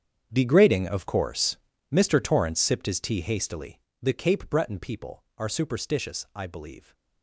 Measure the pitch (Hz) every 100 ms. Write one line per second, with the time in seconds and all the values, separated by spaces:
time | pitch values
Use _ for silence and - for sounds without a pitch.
0 | _ _ _ 117 123 156 208 95 90 98
1 | - 104 65 - - - _ _ _ 151
2 | 202 143 - 151 82 82 - 127 - 92
3 | - 104 80 110 - 82 71 - _ _
4 | 131 123 165 202 - 151 - 98 - 113
5 | 67 - _ - 110 - 156 113 - 143
6 | - - - 101 92 85 76 67 _ _
7 | _ _